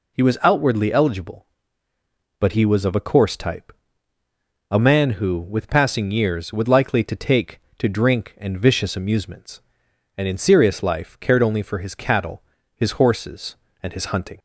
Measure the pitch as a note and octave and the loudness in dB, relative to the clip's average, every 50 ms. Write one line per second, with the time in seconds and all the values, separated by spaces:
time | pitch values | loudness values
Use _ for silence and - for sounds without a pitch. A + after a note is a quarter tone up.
0 | _ _ _ - B2+ B2+ A#2+ - - E3+ G3+ D3+ D#3 C3+ A#2 G#2+ G#2 G#2 - C3 | _ _ _ 0 2 2 2 2 2 2 2 4 2 0 0 0 0 0 2 2
1 | D#3 D3 G#2 F#2 E2 - - - _ _ _ _ _ _ _ _ _ _ _ _ | 2 2 0 -4 -10 -12 -16 -18 _ _ _ _ _ _ _ _ _ _ _ _
2 | _ _ _ _ _ _ _ _ G#2 G2 - A2 A2 G#2 G#2 G2 F#2 F#2+ F2 G#2 | _ _ _ _ _ _ _ _ -2 0 2 2 2 4 2 2 0 0 -2 -2
3 | - - - C#3+ A2 G2 - - - F2 E2 - _ - - _ _ _ _ _ | -4 2 4 4 4 4 -2 -8 -8 -8 -8 -8 _ -20 -20 _ _ _ _ _
4 | _ _ _ _ _ _ _ _ _ _ _ _ _ _ G2+ G#2 A2+ C3 D3 D3+ | _ _ _ _ _ _ _ _ _ _ _ _ _ _ 0 2 4 4 4 4
5 | D3 C3+ A2 F2 G#2 F#2 F2+ E2+ E2+ F2 G2+ A2 - - - D3 C#3 B2+ - A#2+ | 2 0 -2 -2 -2 -2 -2 -2 -6 -6 -6 -6 -4 0 2 2 2 2 -2 -4
6 | G#2 F#2+ G#2 A2+ A2 F#2+ F2 E2+ E2 - - G#2+ A2+ A#2+ B2+ C3+ C3+ - - A#2+ | -4 -2 -2 0 0 0 -2 -4 -8 -8 -6 -4 2 4 4 4 4 2 0 -2
7 | A2 - A2 - - - C#3 A#2+ F2+ - - _ _ _ _ _ - A2 F#2+ G#2 | -2 -2 -6 -8 0 0 0 0 0 -4 -16 _ _ _ _ _ -4 -2 0 2
8 | A#2 B2+ B2+ A#2 - - _ - G2+ G2 F#2+ F#2 G#2 C3 B2 - G#2 F#2 - G2 | 2 2 2 0 -4 -10 _ -10 -8 -8 -6 2 2 2 2 2 -4 -6 -6 -6
9 | F#2 G2+ A2 G#2+ F#2+ - - - _ - - - _ _ _ _ _ _ _ _ | -4 -2 -2 -2 -4 -6 -16 -20 _ -20 -20 -20 _ _ _ _ _ _ _ _
10 | _ _ _ - G2 F#2+ F#2+ - - F3+ G3 F3 B2 G2+ F2+ - - F#2 E2+ D#2+ | _ _ _ -6 -4 -4 -4 -2 2 4 6 6 6 4 2 0 -4 -4 -4 -4
11 | E2+ - _ _ - - B2+ B2 A#2 A2 G#2+ G#2+ G2+ - - F#2+ F2+ F#2+ - - | -8 -14 _ _ 0 0 2 2 2 0 0 -2 -4 -4 -8 -8 -8 -10 -12 -10
12 | - - A#2+ G2+ F2 E2 F2 - _ _ _ _ _ _ _ _ A#2 G#2 - - | -4 -2 -2 -2 -2 -6 -12 -14 _ _ _ _ _ _ _ _ -4 -4 2 2
13 | C3+ A#2+ A2 - - - D2 - - - - _ _ _ _ _ - F#2 - - | 2 2 2 0 -6 -16 -16 -14 -16 -18 -18 _ _ _ _ _ -12 -10 -8 -8
14 | - - - F#2+ F#2 - - F#2+ | -8 -4 -4 -6 -6 -8 -16 -18